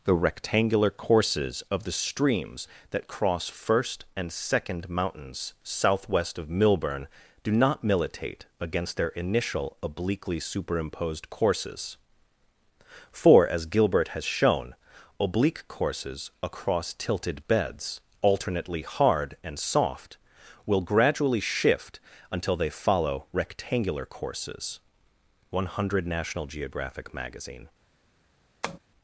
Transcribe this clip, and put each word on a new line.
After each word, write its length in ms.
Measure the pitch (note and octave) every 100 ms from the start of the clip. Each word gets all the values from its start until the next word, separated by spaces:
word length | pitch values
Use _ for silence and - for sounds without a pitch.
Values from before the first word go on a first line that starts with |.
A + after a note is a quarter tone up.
The 120 | -
rectangular 720 | F2 E2+ - - G#2+ A2+ G#2+ G#2
courses 720 | - - A2+ - - C2 B1 -
of 140 | G2
the 80 | -
streams 760 | - - - C#3+ G#2 A1+ B1 - - _
that 180 | G2+ -
cross 420 | - G2+ F2 -
First 560 | - - A2+ B2+ - - -
and 140 | F2
Second 580 | - - B2 - F2+ E2+
mountains 640 | F2+ F#2 - C2+ C2 - _
southwest 760 | - - G#2 G2 - F2+ E2+ -
of 100 | D#2
Milburn 580 | F2 G#2+ F#2+ D2+ C#2 C#2 - - _
do 80 | G#2+
not 320 | A2 C3+ -
militate 640 | A2 F#2+ D2+ - C2 - - _
against 380 | F2 F2 F2 -
their 120 | E2
initial 680 | - F2+ A2+ - D#2+ C#2 _
obliquely 560 | D#2+ D2+ F2+ G2 - E2
superimposed 880 | - G2+ E2+ E2+ D#2 - E2+ D#2+ -
courses; 680 | - A2 F#2 B1 - - - _ _ _ _ _ _ _ _ _ - -
for, 360 | - - A#2 E2+
as 200 | E2+ D#2+
Gilbert 420 | G#2+ G#2+ F2+ D#2+
has 140 | E2
shown, 500 | - - C3+ D2+ B1 - _ - - _
oblique 480 | G2 G#2 D3 - -
courses 640 | - D#2+ C#2 - C#2 - _
across 520 | E2 - - E2+ -
tilted 540 | - - G2 F2 D2 -
beds, 540 | A2 C#2+ B1 - - _ _
alternately 640 | G2+ G2 - F2 F2 E2+
hard 520 | D2+ - C#3 D#2 C#2+ -
and 160 | E2 D2
soft, 580 | - D3+ F#2 B1+ - - _ _ - -
will 160 | - G2
gradually 600 | F2 G#2+ B2+ D3+ C#3+ A#2
shift 580 | - - C#3+ E2 - - - - -
until 240 | F#2 -
they 140 | E2+ D#2
follow 580 | - - F#2+ D2+ C#2 -
rectangular 720 | F2+ E2+ - - B2 F#2 C#2+
courses, 720 | B1+ - C2+ - - - - - _ _ _ _ _ _ _
one 160 | F#2 F#2
hundred 400 | - G2+ G2 E2+
National 400 | E2 D#2+ F2 C#2+
Geographic 680 | D2 C#2 D2 C2+ D2+ -
Magazine. 560 | C#2 B1 - - B1 - _ _ _ _ _ _ _ _ _ - - _ _